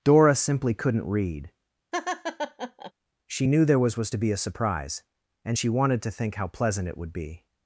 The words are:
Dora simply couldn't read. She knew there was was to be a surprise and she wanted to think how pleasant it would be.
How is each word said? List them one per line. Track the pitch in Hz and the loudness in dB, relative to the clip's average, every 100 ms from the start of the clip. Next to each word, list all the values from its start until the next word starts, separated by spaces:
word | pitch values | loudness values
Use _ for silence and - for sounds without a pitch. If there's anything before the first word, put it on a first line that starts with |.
Dora | - 151 151 | 8 8 8
simply | 139 - 139 131 | 4 0 0 0
couldn't | 110 135 113 | 0 0 0
read. | 73 104 92 76 71 _ _ _ _ 349 349 330 330 - 285 - 240 _ - _ _ _ _ | 0 -2 -2 -4 -12 _ _ _ _ -6 -4 -6 -8 -8 -10 -8 -12 _ -20 _ _ _ _
She | - 131 | -2 2
knew | 151 | 4
there | 151 135 | 4 4
was | 123 113 | 2 0
was | 110 | -4
to | 107 | -2
be | 110 | -2
a | 101 | -2
surprise | 104 - 110 82 71 - _ _ _ _ | -6 -4 -2 -2 -6 -12 _ _ _ _
and | 107 113 | -6 -2
she | 120 | -2
wanted | 120 135 120 | 0 0 0
to | 113 | -4
think | - 113 101 | -6 -6 -6
how | 92 | -8
pleasant | - 117 98 90 | -4 -4 -2 -6
it | - | -8
would | 82 | -10
be. | 87 78 82 _ _ | -8 -10 -14 _ _